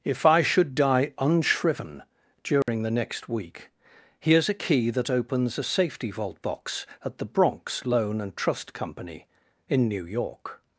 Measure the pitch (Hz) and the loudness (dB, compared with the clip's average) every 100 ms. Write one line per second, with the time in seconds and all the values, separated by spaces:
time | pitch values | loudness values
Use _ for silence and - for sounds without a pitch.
0 | - 127 156 165 156 - 156 131 139 127 | -4 4 6 6 4 2 2 2 4 4
1 | 143 - 139 170 - - 175 143 85 71 | 2 0 2 2 2 0 0 -2 -8 -12
2 | - _ _ _ - 143 135 113 110 117 | -16 _ _ _ 0 0 2 0 0 0
3 | 117 - - 117 87 - - _ _ - | -2 -8 -6 -6 -6 -14 -20 _ _ -20
4 | _ _ 156 160 160 202 - 139 117 117 | _ _ 2 4 2 -4 0 2 2 -2
5 | 120 127 120 127 123 131 127 - 175 - | -2 -2 -2 -2 -2 -2 -4 0 -2 -2
6 | 110 104 101 82 104 80 - - - - | -8 -4 -8 -6 -6 -6 -8 -12 -12 -10
7 | 127 - 107 - 170 - - - 123 120 | -10 -8 -2 4 4 2 -10 -8 0 0
8 | 107 107 101 - - 143 - - 90 76 | 0 -2 -4 -2 -2 -2 -8 -8 -10 -8
9 | 87 78 - _ _ _ _ 135 117 101 | -12 -12 -16 _ _ _ _ 2 2 0
10 | 85 113 95 - - - _ | -4 -6 -6 -8 -16 -16 _